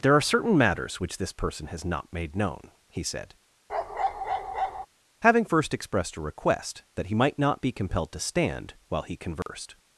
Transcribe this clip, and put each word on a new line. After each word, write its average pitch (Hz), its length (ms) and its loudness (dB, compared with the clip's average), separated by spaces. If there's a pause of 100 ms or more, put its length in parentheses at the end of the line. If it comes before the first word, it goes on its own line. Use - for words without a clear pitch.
"There 139 140 8
are 147 60 8
certain 226 360 4
matters 92 380 4
which - 220 -4
this 92 160 -4
person 78 340 -4
has 82 180 -8
not 85 280 -4
made 85 240 -6
known," 98 340 -2 (180)
he - 140 -6
said, - 320 -8 (1900)
having 226 220 6
first 160 280 2
expressed - 460 -2
a - 20 -8
request - 640 -4 (120)
that 92 100 -4
he 101 80 -4
might 127 240 2
not 143 240 0
be 127 100 0
compelled 90 400 -2
to 85 80 -10
stand 80 540 -2 (140)
while 78 140 -2
he - 140 -8
conversed. - 600 -8 (220)